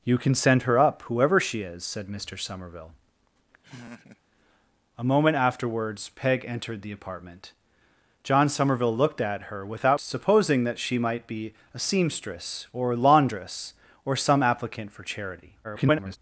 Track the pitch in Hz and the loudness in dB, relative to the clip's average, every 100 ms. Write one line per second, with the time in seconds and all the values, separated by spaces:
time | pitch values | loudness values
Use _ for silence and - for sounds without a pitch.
0 | - 123 135 131 143 127 127 120 147 - | 0 0 2 2 4 4 4 4 4 2
1 | - 117 143 185 - 113 95 87 - 110 | -6 2 4 4 2 -6 -8 -10 -10 -10
2 | 95 104 - 95 - 95 90 85 80 - | -10 -10 -10 -12 -10 -10 -12 -14 -18 -20
3 | _ _ _ _ _ _ _ 123 120 117 | _ _ _ _ _ _ _ -18 -18 -18
4 | 120 113 _ _ _ _ _ _ _ - | -20 -20 _ _ _ _ _ _ _ -4
5 | 123 139 156 151 127 - 120 113 110 101 | 2 4 4 4 2 0 -4 -4 -4 -8
6 | - - 131 131 117 120 - 110 104 101 | -14 -2 0 0 -2 -10 -8 -10 -10 -12
7 | 98 90 87 87 - _ _ _ _ _ | -12 -12 -14 -20 -20 _ _ _ _ _
8 | _ _ - 139 147 147 139 127 120 113 | _ _ 2 4 4 2 0 2 0 2
9 | 151 - 107 101 101 104 98 110 131 143 | 0 2 -4 -4 -8 -12 -10 0 2 2
10 | - - - 214 180 135 120 110 - 123 | -2 -4 2 4 4 2 2 -4 -4 -2
11 | 117 117 - 110 110 _ _ - - 196 | -2 -4 -8 -10 -10 _ _ -8 -2 0
12 | 170 - 107 87 - - - 123 123 120 | 0 -2 -10 -10 -12 -12 -12 -4 -2 4
13 | 131 151 127 104 85 - - _ _ _ | 8 8 6 -2 -10 -12 -14 _ _ _
14 | - 135 - 139 123 120 117 - 104 - | -6 -2 2 4 4 0 -6 -10 -14 -14
15 | 95 - 98 87 - _ 110 107 135 156 | -12 -10 -10 -10 -18 _ -14 0 2 2
16 | 95 - | -2 -12